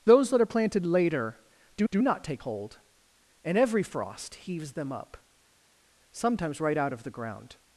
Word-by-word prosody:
Those 240 +2 +9
that 250 -2 +6
are 230 - +5
planted 215 -4 +1
later 165 -10 +2 0.4
do 210 +1 +3
do 200 +3 +2
not 260 -1 +2
take 145 -7 -7
hold, 105 0 -9 0.6
and 170 +7 +1
every 230 -5 +5
frost - - -7
heaves 160 -7 -9
them 145 -4 -6
up, - - -11 0.9
sometimes 175 - -2
right 155 -1 +1
out 140 -2 0
of 115 -2 -13
the - - -9
ground. 115 -4 -11
170 Hz, 170 wpm, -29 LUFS, 140-220 Hz, 0.9 s, Those